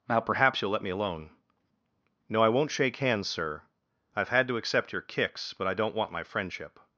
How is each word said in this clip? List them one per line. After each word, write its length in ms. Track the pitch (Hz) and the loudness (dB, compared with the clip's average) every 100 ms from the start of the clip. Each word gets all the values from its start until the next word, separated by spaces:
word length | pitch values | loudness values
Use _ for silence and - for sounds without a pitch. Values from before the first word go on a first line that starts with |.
| - | 2
Now, 100 | 113 | 2
perhaps, 420 | 113 104 135 - | 2 4 4 4
you'll 100 | 104 | -2
let 120 | 104 | -2
me 60 | 101 | -2
alone. 420 | 92 101 82 78 _ _ _ _ _ _ _ _ _ _ | -2 -2 -4 -10 _ _ _ _ _ _ _ _ _ _
No, 160 | 110 | 4
I 60 | 113 | 6
won't 220 | 123 151 | 4 0
shake 260 | - 131 - | 0 -2 0
hands, 300 | 135 110 92 | 0 0 -2
sir. 360 | - 80 78 _ _ _ _ _ | -4 -4 -6 _ _ _ _ _
I've 140 | - 98 | -6 0
had 180 | 123 127 | 2 2
to 100 | 117 | -2
accept 360 | - 123 - | 0 0 0
your 80 | 92 | -8
kicks, 520 | - - 110 - - | -6 -2 -2 -4 -14
but 140 | - 95 | -4 -2
I 80 | |
don't 200 | 95 110 | 0 -2
want 160 | 110 95 | -2 -4
my 120 | 85 | -4
friendship." 560 | 82 110 92 - 76 - _ | -4 -4 -4 -8 -12 -16 _